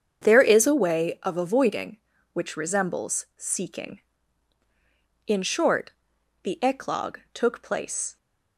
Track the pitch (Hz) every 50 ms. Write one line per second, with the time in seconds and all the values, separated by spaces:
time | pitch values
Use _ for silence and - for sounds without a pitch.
0 | _ _ _ _ - 214 214 247 269 - 208 220 226 285 294 285 196 170 165 160
1 | 165 170 - _ - 190 160 175 180 170 214 262 277 214 - 95 95 92 220 _
2 | _ _ _ _ _ _ _ 170 170 - - 156 156 165 196 202 190 175 156 131
3 | 107 - - - - _ _ _ - - - - 185 - - - - - - -
4 | _ _ _ _ _ _ _ _ _ _ _ _ _ _ _ _ _ _ _ _
5 | _ _ _ _ _ - 214 190 185 - - - 330 262 170 - - - _ _
6 | _ _ _ _ _ _ _ _ _ 202 175 - 254 262 262 262 - - - -
7 | - 92 - - _ _ _ - - 240 - - - - 202 160 - - - -
8 | - - - _ _ _ _ _ _ _ _